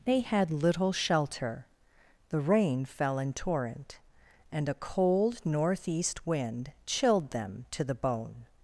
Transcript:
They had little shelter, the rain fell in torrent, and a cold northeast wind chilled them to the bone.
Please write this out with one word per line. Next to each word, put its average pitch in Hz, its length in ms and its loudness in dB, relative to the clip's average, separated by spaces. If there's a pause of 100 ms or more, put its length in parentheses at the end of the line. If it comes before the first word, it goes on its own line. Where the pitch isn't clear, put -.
They 254 160 4
had 196 320 2
little 170 400 2
shelter, 139 720 0 (640)
the 156 100 0
rain 147 460 2
fell 135 320 -2
in 135 160 -2
torrent, 135 640 -4 (540)
and 151 160 -2
a 143 60 -2
cold 190 720 2
northeast 165 800 -2
wind 127 460 -2 (140)
chilled 208 440 2
them 107 420 -6
to - 120 -4
the 131 100 -2
bone. 113 520 -4 (180)